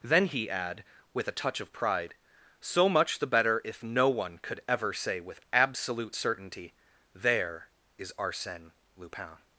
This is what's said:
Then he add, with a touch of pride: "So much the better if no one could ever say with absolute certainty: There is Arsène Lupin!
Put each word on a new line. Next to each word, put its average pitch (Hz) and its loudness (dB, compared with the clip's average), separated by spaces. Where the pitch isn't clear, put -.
Then 160 4
he 123 -4
add, 90 -4
with 120 -2
a - -4
touch - -4
of 101 -10
pride: 92 -2
"So 180 4
much 165 4
the 143 -2
better 113 4
if 110 -10
no 120 4
one 92 -2
could - -8
ever 110 0
say 95 -4
with 87 -12
absolute 123 2
certainty: 98 -6
There 95 0
is 95 -12
Arsène 87 -6
Lupin! 85 -14